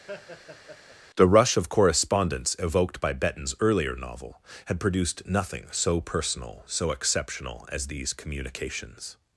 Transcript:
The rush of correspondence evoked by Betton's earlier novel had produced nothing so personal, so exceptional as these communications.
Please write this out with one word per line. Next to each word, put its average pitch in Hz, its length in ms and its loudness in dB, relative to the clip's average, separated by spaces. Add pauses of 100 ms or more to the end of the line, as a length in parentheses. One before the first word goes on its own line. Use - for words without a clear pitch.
(1160)
The 92 120 8
rush 110 300 8
of 95 120 0
correspondence 87 880 2
evoked 90 420 0
by 73 140 -2
Betton's 69 460 -4
earlier 90 360 2
novel 62 460 -12 (240)
had 90 140 -2
produced 90 480 0
nothing 92 440 -2
so 85 300 0
personal, 62 640 -6
so - 260 -2
exceptional 62 800 -4
as 69 140 -6
these 69 300 -6
communications. 67 1000 -10 (200)